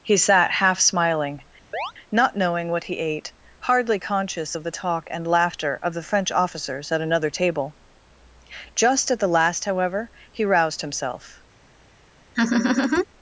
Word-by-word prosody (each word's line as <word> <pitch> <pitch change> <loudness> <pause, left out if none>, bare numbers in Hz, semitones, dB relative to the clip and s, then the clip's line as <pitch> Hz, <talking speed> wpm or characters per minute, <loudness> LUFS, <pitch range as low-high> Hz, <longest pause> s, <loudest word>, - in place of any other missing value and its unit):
He 210 -2 +3
sat 190 -1 +6
half 190 -1 +3
smiling, 160 -6 +2 0.7
not 235 +1 +3
knowing 170 -3 -1
what 170 0 -2
he 180 - -6
ate, 155 -1 -4 0.3
hardly 250 -4 +2
conscious 190 -5 -4
of 165 -1 -7
the 170 -1 -6
talk 170 -3 -4
and 165 0 -7
laughter 170 -4 +1
of 175 -1 -3
the 170 -1 -7
French 195 +2 0
officers 150 -5 -3
at 160 - +1
another 160 -1 0
table. 150 -5 -2 1.0
Just 260 +4 +4
at 250 -2 0
the 195 -4 +1
last, 165 0 +3
however, 195 +3 -2 0.2
he 220 - -2
roused 165 -6 +2
himself. 145 -2 -7
175 Hz, 140 wpm, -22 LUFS, 160-195 Hz, 1.0 s, sat